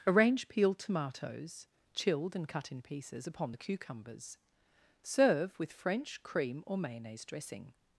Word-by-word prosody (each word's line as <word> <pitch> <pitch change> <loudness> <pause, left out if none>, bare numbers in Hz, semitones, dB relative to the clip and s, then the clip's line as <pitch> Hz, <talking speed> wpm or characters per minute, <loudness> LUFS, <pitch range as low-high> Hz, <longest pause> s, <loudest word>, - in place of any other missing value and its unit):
Arrange 220 +6 +8
peeled 195 -3 +4
tomatoes, 155 -2 -5 0.3
chilled 170 +5 +1
and 170 -5 -3
cut 155 -4 -6
in 130 -2 -9
pieces, 140 +4 -9
upon 165 -7 -4
the 115 - -10
cucumbers. 120 - -8 0.7
Serve 190 - +5
with 160 -2 -4
French, 215 +11 -3
cream 135 +4 -2
or 195 - -3
mayonnaise 115 -9 -6
dressing. - - -10
165 Hz, 135 wpm, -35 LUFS, 130-195 Hz, 0.7 s, Arrange